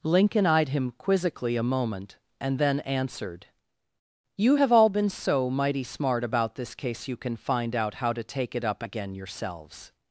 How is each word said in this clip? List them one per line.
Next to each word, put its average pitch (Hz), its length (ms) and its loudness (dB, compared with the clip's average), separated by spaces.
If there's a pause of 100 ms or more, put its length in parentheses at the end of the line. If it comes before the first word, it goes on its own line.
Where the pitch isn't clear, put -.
Lincoln 190 440 4
eyed 160 220 4
him 131 280 0
quizzically 160 580 0
a 117 80 0
moment, 117 540 -2 (220)
and 135 180 -2
then 143 220 2
answered, 131 680 -6 (880)
"You 240 200 4
have 277 180 4
all 220 180 8
been 208 200 0
so 131 420 0
'mighty 139 320 0
smart 123 420 -2
about 117 320 0
this 127 200 -8
case - 340 -6
you 127 80 -6
can 120 180 -4
find 120 400 -2
out 110 200 -2
how 120 180 -2
to 113 100 -4
take 127 320 -6
it 120 80 -2
up 110 200 -2
again 101 320 -6
yourselves." 92 800 -10 (180)